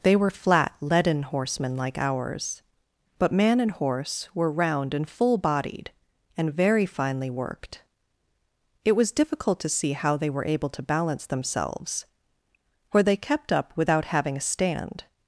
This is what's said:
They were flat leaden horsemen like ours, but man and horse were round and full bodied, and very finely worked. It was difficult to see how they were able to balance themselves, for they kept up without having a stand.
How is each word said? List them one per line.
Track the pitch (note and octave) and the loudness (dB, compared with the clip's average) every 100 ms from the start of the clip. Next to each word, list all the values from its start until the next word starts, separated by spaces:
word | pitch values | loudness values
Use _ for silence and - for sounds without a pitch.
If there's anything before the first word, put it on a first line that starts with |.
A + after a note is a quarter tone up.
They | F#3 | 4
were | G3+ G3+ | 4 2
flat | - - E3+ C#3+ - | -2 4 4 2 -4
leaden | D3 E3+ F3 D3+ | 0 2 4 0
horsemen | C#3+ C#3 C3 - C3 C3 | -2 -4 -4 -4 -4 -4
like | C3 - | -6 -4
ours, | C#3 C3 B2 - - - _ _ _ _ _ _ | -4 -2 -6 -6 -8 -10 _ _ _ _ _ _
but | F3+ | 2
man | F#3 G#3+ A#3+ | 4 4 2
and | A3+ | 0
horse | - C#3 B2+ C#3+ - - | -2 -2 -2 -6 -10 -8
were | F3 E3 | -2 -2
round | D3+ E3+ D3 C#3 | 0 0 0 -2
and | D3 D#3 | -4 -4
full | - B3 A#3 | 0 2 2
bodied, | D#3+ D3 C3+ - - _ _ _ _ - | 2 0 -2 -10 -16 _ _ _ _ -4
and | D#3+ | -2
very | D3+ F#3+ A3 F#3 | 2 2 4 0
finely | - C3+ C3+ C3 | -2 -4 -2 -6
worked. | B2 B2+ - - - _ _ _ _ _ _ _ _ _ _ | -6 -6 -8 -14 -18 _ _ _ _ _ _ _ _ _ _
It | A3 | 2
was | A3+ A3+ | 4 2
difficult | - D4+ - - F3+ | 2 0 0 -2 -2
to | D#3 | -2
see | - D3+ | -2 -2
how | C#3 D3+ D3 | 0 0 0
they | D3+ | 0
were | C#3 C#3+ | -2 -2
able | D#3 C#3+ | -2 -2
to | - | -6
balance | C3+ D3+ E3 C#3+ - | -4 -2 0 -4 -4
themselves, | C3 B2+ - C#2 - - - - _ _ _ _ _ _ _ _ | -4 -2 -4 -4 -6 -8 -10 -12 _ _ _ _ _ _ _ _
for | G#3 | 4
they | G3+ G3 | 4 2
kept | - D4 - | 0 -2 2
up | D#3 - | 0 0
without | - D#3+ D#3 - | 0 2 2 2
having | D3+ C#3+ C3+ | -2 0 -4
a | |
stand. | - - F#3 D#3 - - - _ | -4 -2 -2 -2 -6 -12 -18 _